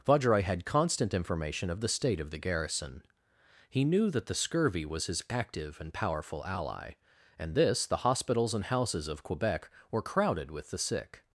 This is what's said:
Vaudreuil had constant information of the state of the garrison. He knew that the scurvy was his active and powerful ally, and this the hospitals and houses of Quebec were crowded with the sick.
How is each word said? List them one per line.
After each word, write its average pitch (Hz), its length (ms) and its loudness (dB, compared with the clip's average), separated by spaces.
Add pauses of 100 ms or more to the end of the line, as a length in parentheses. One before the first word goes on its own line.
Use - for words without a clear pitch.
Vaudreuil 127 380 6
had 90 220 0
constant 147 480 2
information 85 560 -2
of 87 120 -2
the 113 60 0
state 110 320 0
of 73 120 -6
the 78 60 -8
garrison. 78 640 -4 (680)
He 131 160 2
knew 196 260 4
that 123 140 0
the - 80 -4
scurvy 101 520 0
was 80 200 -4
his 85 240 -4
active 92 500 -6
and 80 140 -10
powerful 78 520 -4
ally, 76 480 -6 (440)
and 80 180 -6
this 123 320 4
the - 120 2
hospitals 117 560 2
and 101 120 -2
houses 107 420 0
of 78 160 -8
Quebec 90 460 -2 (220)
were 110 100 -2
crowded 101 480 0
with 73 200 -10
the 90 80 -6
sick. - 440 -4 (160)